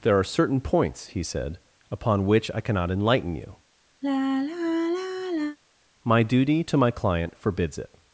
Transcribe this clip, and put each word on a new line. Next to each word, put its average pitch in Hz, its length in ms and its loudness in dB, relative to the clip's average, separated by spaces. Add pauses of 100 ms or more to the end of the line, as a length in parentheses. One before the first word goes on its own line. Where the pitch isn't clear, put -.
"There 104 160 4
are 95 60 4
certain 135 380 0
points," 127 460 -2
he 87 160 -6
said, 76 360 -6 (320)
"upon 101 340 0
which 107 280 4
I 110 80 -2
cannot 90 300 0
enlighten 101 440 0
you. 73 220 -12 (2500)
My 117 180 4
duty 135 440 2
to - 120 0
my 123 140 4
client 85 460 -2
forbids 87 420 -4
it. - 160 -14 (180)